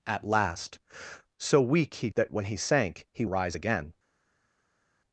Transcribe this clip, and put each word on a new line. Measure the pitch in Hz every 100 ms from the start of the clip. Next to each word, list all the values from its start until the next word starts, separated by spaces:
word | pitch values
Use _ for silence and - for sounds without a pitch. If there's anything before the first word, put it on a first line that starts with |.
| -
At | 104
last | 104 107 98 85 - - _ - - - _ _
so | - 147
weak | 120 165 147
he | - 113 -
that | 110
when | 87 101
he | 104
sank | - 147 95 - -
he | -
rise | 107 95 90
again. | 82 101 104 76 - _ _ _ _ _ _ _ _ _ _ _